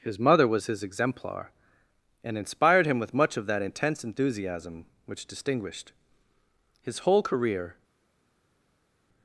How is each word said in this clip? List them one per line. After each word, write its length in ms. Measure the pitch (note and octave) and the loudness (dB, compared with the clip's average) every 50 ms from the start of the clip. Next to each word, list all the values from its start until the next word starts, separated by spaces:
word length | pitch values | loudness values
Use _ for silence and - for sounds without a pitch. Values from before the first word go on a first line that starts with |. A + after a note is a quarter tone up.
His 160 | - A#2 G#2 | -8 -8 -6
mother 300 | F#2 A#2 C#3 E3 E3 C#3 | 2 6 6 8 8 6
was 180 | A2+ A2 G#2 - | 4 4 0 0
his 160 | - A2+ G2 | -2 -6 -4
exemplar, 680 | G#2 F#2+ F#2 G#2 A#2 C3 B2+ - - F#2+ F#2+ - - - _ _ _ _ _ _ _ _ _ _ _ _ _ _ - | -6 -10 -4 -2 -2 -2 -2 -6 -10 -10 -8 -10 -12 -14 _ _ _ _ _ _ _ _ _ _ _ _ _ _ -10
and 120 | A#2 A2 | -8 -6
inspired 520 | G#2+ G2 - - _ D3+ D#3+ F3+ F#3+ E3 | -6 -8 -8 -2 _ 4 6 6 6 4
him 100 | D3+ C3+ | 2 0
with 160 | A#2+ A2 - - | 0 -2 -2 2
much 240 | B2+ D#3 D#3 - | 2 2 2 2
of 80 | B2 G#2 | -6 -2
that 160 | G#2 G#2 G2+ | -2 -2 -2
intense 420 | G2+ F#2+ - - - D3+ D#3 - - | -2 -4 -4 -4 -2 -2 -2 -4 -8
enthusiasm 840 | A#2 G2+ - C3+ C#3 A#2 G#2 G2 F#2 F2 E2+ - F2 E2 E2 E2 _ _ _ _ | -10 -4 -2 -2 -2 -2 -4 -6 -6 -6 -6 -8 -12 -14 -14 -16 _ _ _ _
which 220 | - G2+ - - | -14 -12 -12 -12
distinguished. 680 | - - - - D3 C3+ A#2+ G2+ F2 - - - - _ _ _ _ _ _ _ _ _ _ _ _ _ _ _ _ _ _ _ | -14 -16 -6 -4 -4 -4 -2 -4 -8 -10 -12 -18 -20 _ _ _ _ _ _ _ _ _ _ _ _ _ _ _ _ _ _ _
his 160 | C3 A#2 - | -10 -10 -2
whole 240 | - F3+ F#3+ G#3 | 2 4 4 4
career. 560 | G3 - F3 B2+ A#2+ A#2 G2+ F#2 F2 F2 - _ _ _ _ _ _ _ _ _ _ _ _ _ _ _ _ _ _ _ _ _ _ _ _ _ _ _ _ _ | 2 0 0 0 0 0 0 -2 -4 -8 -12 _ _ _ _ _ _ _ _ _ _ _ _ _ _ _ _ _ _ _ _ _ _ _ _ _ _ _ _ _